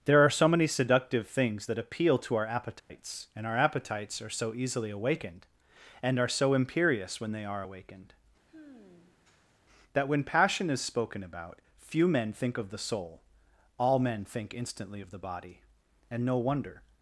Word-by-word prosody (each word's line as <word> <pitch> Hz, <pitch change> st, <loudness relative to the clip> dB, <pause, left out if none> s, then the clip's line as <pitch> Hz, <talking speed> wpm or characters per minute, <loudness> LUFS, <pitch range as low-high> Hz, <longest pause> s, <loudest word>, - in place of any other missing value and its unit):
There 145 Hz, 0 st, +9 dB
are 145 Hz, -, +6 dB
so 160 Hz, -, +6 dB
many 165 Hz, 0 st, +5 dB
seductive 130 Hz, -6 st, +2 dB
things 110 Hz, -6 st, -1 dB
that 115 Hz, 0 st, -3 dB
appeal 145 Hz, +3 st, +2 dB
to 115 Hz, -, -2 dB
our 110 Hz, 0 st, 0 dB
appetites, 120 Hz, +2 st, -8 dB
and 110 Hz, +1 st, -9 dB
our 115 Hz, +1 st, -2 dB
appetites 125 Hz, -9 st, 0 dB
are 110 Hz, -, -11 dB
so 110 Hz, +1 st, -4 dB
easily 120 Hz, -3 st, -3 dB
awakened, 105 Hz, -, -3 dB, 0.6 s
and 125 Hz, 0 st, +1 dB
are 125 Hz, -, +2 dB
so 135 Hz, +2 st, +3 dB
imperious 130 Hz, -, +1 dB
when 110 Hz, -2 st, -6 dB
they 110 Hz, 0 st, -7 dB
are 100 Hz, -1 st, -6 dB
awakened, 95 Hz, 0 st, -15 dB, 1.8 s
that 140 Hz, 0 st, +2 dB
when 145 Hz, 0 st, +1 dB
passion 180 Hz, +6 st, +4 dB
is 135 Hz, -3 st, 0 dB
spoken 110 Hz, -4 st, -3 dB
about, 85 Hz, -1 st, -14 dB, 0.2 s
few 165 Hz, +3 st, +2 dB
men 120 Hz, -11 st, +1 dB
think 120 Hz, +2 st, -4 dB
of 105 Hz, -5 st, -6 dB
the 110 Hz, -, -10 dB
soul, 85 Hz, -3 st, -6 dB, 0.6 s
all 130 Hz, +2 st, +5 dB
men 120 Hz, -5 st, -1 dB
think 105 Hz, +2 st, -9 dB
instantly 110 Hz, -4 st, -9 dB
of 95 Hz, -2 st, -14 dB
the 100 Hz, -, -14 dB
body. 90 Hz, -1 st, -11 dB, 0.5 s
And 120 Hz, +1 st, -3 dB
no 125 Hz, 0 st, +1 dB
wonder. 130 Hz, +2 st, -2 dB
120 Hz, 170 wpm, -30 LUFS, 105-135 Hz, 1.8 s, There